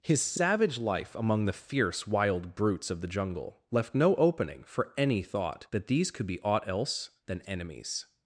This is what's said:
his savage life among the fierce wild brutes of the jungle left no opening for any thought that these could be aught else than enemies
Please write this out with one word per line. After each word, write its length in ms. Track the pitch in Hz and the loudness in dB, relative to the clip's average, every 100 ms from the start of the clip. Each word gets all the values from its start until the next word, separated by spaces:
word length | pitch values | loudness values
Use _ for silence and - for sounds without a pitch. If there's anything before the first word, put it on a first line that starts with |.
his 180 | - 151 | 2 2
savage 580 | - - 175 214 214 120 | 2 0 2 4 2 2
life 340 | 113 90 - | 0 0 -2
among 320 | - 113 107 | -2 2 4
the 80 | 101 | 2
fierce 540 | - - 139 98 - - | -2 -4 2 2 0 -2
wild 480 | 104 104 90 90 | 2 2 0 -4
brutes 340 | 90 104 90 - | 0 2 2 -4
of 120 | 87 | -6
the 60 | 87 | -4
jungle 500 | 95 98 85 55 - _ | -2 -2 -4 -8 -14 _
left 240 | 117 113 | -2 0
no 220 | 131 170 | 2 4
opening 480 | 190 165 165 80 69 | 6 2 2 -6 -6
for 300 | - - - - | -8 -4 -4 0
any 240 | 139 107 | 2 2
thought 460 | 90 104 87 - - | 0 -2 -4 -6 -6
that 160 | 107 - | -6 0
these 220 | 135 180 | 0 0
could 160 | - | -4
be 160 | 95 90 | -6 -2
aught 260 | 104 107 - | 0 0 0
else 440 | 95 139 - - _ - | -2 -2 -6 -10 _ -8
than 140 | 90 | -8
enemies 680 | - 92 85 65 - - - _ | -6 -6 -6 -10 -8 -8 -10 _